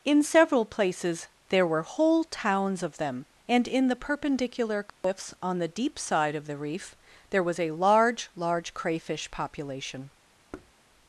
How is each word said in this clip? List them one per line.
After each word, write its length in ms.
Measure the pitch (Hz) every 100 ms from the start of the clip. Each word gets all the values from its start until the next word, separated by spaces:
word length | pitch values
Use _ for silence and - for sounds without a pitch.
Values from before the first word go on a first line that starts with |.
In 200 | - 294
several 420 | 294 330 330 262
places 600 | 214 - 190 175 175 165 - _ _
there 180 | 190 180
were 160 | 160
whole 400 | 165 - 320 330
towns 580 | 320 - 214 196 196 185
of 160 | 175 -
them, 300 | 151 127 143 _ -
and 200 | 247 233
in 200 | 262 262
the 80 |
perpendicular 840 | 254 - 294 302 262 247 - 220 208
cliffs 540 | 202 _ 185 196 - -
on 160 | 180 180
the 80 | 165
deep 320 | 185 269 -
side 340 | - 175 151
of 140 | 151 151
the 100 | 143
reef, 380 | 147 165 - - _ - _
there 140 | 202
was 160 | 175 175
a 180 | 160 156
large 540 | 190 214 233 233 -
large 380 | - 170 170 -
crayfish 560 | - 180 165 - 156 -
population. 800 | - 147 - 143 135 - 131 135 _ _ _ _ - _ _ _ _